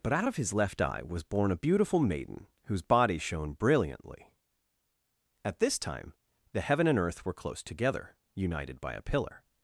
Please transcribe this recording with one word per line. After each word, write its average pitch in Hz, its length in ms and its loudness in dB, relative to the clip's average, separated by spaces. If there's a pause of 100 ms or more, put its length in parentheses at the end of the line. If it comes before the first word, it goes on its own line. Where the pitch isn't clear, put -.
But 117 100 0
out 196 160 0
of 247 100 -2
his 107 160 -2
left 104 280 0
eye 67 240 -2
was 85 180 -4
born 101 280 2
a 87 60 0
beautiful 185 420 2
maiden 73 480 -2 (180)
whose 95 160 -2
body 117 360 4
shone 78 340 -4
brilliantly. 107 840 0 (1080)
At 101 160 -6
this 240 180 2
time 60 360 -8 (400)
the 95 80 -2
heaven 160 260 2
and 139 100 6
earth 87 280 0
were 92 80 -2
close - 280 -8
together, - 540 -4 (180)
united 76 460 -4
by 64 140 -8
a 52 80 -10
pillar. - 420 -4 (200)